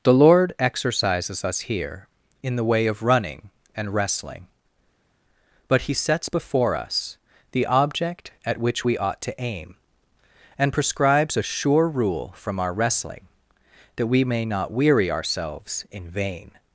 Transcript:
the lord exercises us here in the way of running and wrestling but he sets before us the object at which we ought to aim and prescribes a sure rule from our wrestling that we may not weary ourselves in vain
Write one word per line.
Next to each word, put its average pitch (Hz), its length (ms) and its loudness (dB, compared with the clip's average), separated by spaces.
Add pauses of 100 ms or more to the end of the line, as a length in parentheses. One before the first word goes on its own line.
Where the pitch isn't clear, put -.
the 127 100 6
lord 175 440 8
exercises 98 880 -2
us 92 160 -2
here 92 460 -6 (340)
in 127 140 -4
the 120 80 -2
way 113 240 2
of 110 160 -4
running 110 480 0 (240)
and 104 180 -6
wrestling 90 540 -4 (1200)
but 127 140 4
he 139 100 -4
sets - 340 -2
before 123 500 0
us - 420 -6 (340)
the 127 160 0
object 147 640 0 (120)
at - 140 -2
which 120 300 -2
we 120 120 2
ought 98 260 -4
to - 200 -8
aim 90 320 -8 (840)
and 139 160 0
prescribes 143 640 2
a 104 60 0
sure 156 460 2
rule 98 480 -2
from 98 240 -6
our 90 120 -2
wrestling - 540 -4 (720)
that 117 100 0
we 127 160 4
may 120 220 -2
not 98 260 -2
weary 120 400 4
ourselves 78 800 -6
in 85 180 -12
vain 95 440 -6 (220)